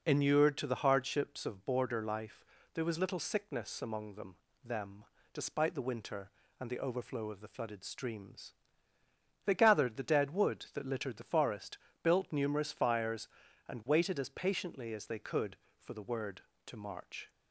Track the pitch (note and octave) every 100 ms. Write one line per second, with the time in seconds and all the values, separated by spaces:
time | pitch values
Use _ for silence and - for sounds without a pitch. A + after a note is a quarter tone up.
0 | - D3 C#3+ C#3+ D3 C#3+ C3+ B2 C3+ C3+
1 | B2+ D3 C#3 - C3+ G2 A2+ B2+ B2+ A#2
2 | A2 G#2+ A2 - _ - _ - D#3+ D#3+
3 | F3+ F3+ - G3+ - B2+ G#2 - A#2+ A2
4 | G#2+ G2 G2 F2+ _ _ A#2 A2+ G2 G2+
5 | - _ _ - - - D#3+ F3 B2 A#2+
6 | - G2+ G2 _ _ _ A#2+ B2 C#3 A#2+
7 | - A#2+ G#2+ G2 G#2+ - A2 G#2 - -
8 | B2 G#2+ G2+ A2 - _ _ _ _ _
9 | _ _ _ _ - F#3+ A3+ F3+ B2 A2+
10 | B2 D3 C#3+ F3 F3+ G#2+ - - C3 C3
11 | C#3 A2+ - E3 C3+ G2+ - - _ _
12 | D#3+ F3+ - D3 C#3+ D3 D3 - B2+ A#2
13 | A2+ A2+ - - - _ - A#2+ A#2 D#3
14 | F3 C#3 C3 - F#3 G3 F3+ - A#2 G#2+
15 | - A2 - D#3 G#2 E2+ _ _ - G#2+
16 | G#2 A#2 G#2 F#2 _ _ - A2+ G#2 F2+
17 | - - - _ _